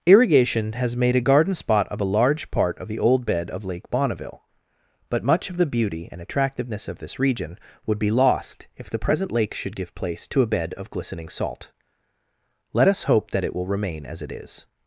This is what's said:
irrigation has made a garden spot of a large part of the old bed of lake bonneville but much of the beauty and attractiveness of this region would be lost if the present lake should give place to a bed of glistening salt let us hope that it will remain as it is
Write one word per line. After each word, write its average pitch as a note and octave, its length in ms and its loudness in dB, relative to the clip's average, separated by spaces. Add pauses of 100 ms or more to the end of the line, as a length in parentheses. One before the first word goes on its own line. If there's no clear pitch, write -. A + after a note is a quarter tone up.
irrigation C3+ 640 6
has A#2+ 240 -2
made B2 180 2
a B2+ 60 4
garden C#3+ 340 4
spot G#2 360 0
of G#2 100 -6
a G2+ 100 0
large B2 420 0
part F2+ 280 0
of F#2 80 -8
the A2+ 120 -6
old B2 260 4
bed F2 240 0
of F#2+ 160 -6
lake F#2 260 -6
bonneville A#2+ 540 -4 (640)
but A2 160 -2
much D#3 240 2
of F3+ 80 -8
the F3 80 4
beauty G#2+ 440 -2
and F2 120 -12
attractiveness B2+ 680 -4
of F2 120 -8
this - 200 -10
region A2 400 -2 (260)
would G#2 140 0
be G#2 120 0
lost A#2+ 560 0 (100)
if - 120 -12
the A2+ 100 -4
present - 300 0
lake A2+ 240 0
should - 220 -8
give F#2 200 -6
place F2 340 -6
to C#3 120 2
a A#2 60 4
bed F2 280 -2
of F#2+ 140 -12
glistening E2+ 380 -6
salt - 440 -6 (1000)
let B2 160 4
us G3 180 2
hope - 280 2
that F#2+ 120 0
it - 100 -4
will F2+ 120 -4
remain F#2+ 400 -4
as D#2+ 160 -8
it C#2 80 -8
is - 380 -12 (200)